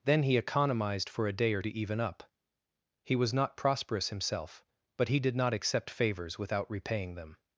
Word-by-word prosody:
Then 150 +1 +5
he 135 -2 +5
economized 115 -7 +1
for 110 -2 -1
a 100 - -1
day 115 +2 +2
or 100 - -1
to 110 - -3
even 110 0 -3
up. 115 -7 -3 0.8
He 130 - +1
was 125 -2 +2
not 135 +1 +1
prosperous 120 -7 0
himself, 100 -3 -4 0.3
but 125 - +2
he 140 +3 +4
did 130 -2 +1
not 125 -3 +2
accept 105 - 0
favors 95 -7 -1
without 100 +1 -3
repaying 100 -3 -4
them. 80 -3 -14
110 Hz, 190 wpm, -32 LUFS, 100-125 Hz, 0.8 s, Then